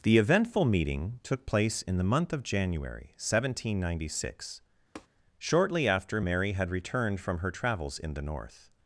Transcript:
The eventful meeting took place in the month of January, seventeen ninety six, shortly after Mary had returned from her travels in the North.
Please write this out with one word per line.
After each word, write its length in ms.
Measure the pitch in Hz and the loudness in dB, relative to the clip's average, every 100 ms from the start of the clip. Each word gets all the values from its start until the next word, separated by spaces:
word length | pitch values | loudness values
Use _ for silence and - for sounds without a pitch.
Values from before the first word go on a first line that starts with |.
The 140 | - 110 | 8 6
eventful 480 | 107 190 233 - | 8 4 4 2
meeting 540 | 143 95 71 69 87 123 | 4 4 2 -2 -4 -8
took 240 | - 135 | -6 -6
place 380 | - 107 107 - | 0 2 2 -2
in 140 | - 92 | -2 0
the 60 | |
month 300 | 92 135 175 | 2 2 0
of 80 | 147 | -4
January, 720 | 117 101 92 82 65 57 62 _ | -2 0 0 -2 -4 -10 -14 _
seventeen 640 | - 110 131 120 117 101 | 0 0 0 -4 -2 0
ninety 500 | 90 82 78 - - | 0 -2 -4 -6 -8
six, 340 | - - - _ _ _ - _ _ _ _ | -10 -16 -16 _ _ _ -20 _ _ _ _
shortly 500 | - 165 190 170 123 | 0 2 2 2 2
after 320 | 95 - 107 | 2 0 -2
Mary 320 | 92 90 98 | 0 0 0
had 180 | 98 90 | -2 -2
returned 520 | 90 - 127 113 95 | -2 -4 -4 -2 -2
from 160 | - 87 | -4 -4
her 140 | 92 | -4
travels 460 | - 123 104 73 - | -4 -4 -2 -6 -6
in 160 | 78 | -8
the 80 | 71 | -6
North. 480 | 73 73 55 - - _ | -6 -8 -10 -18 -20 _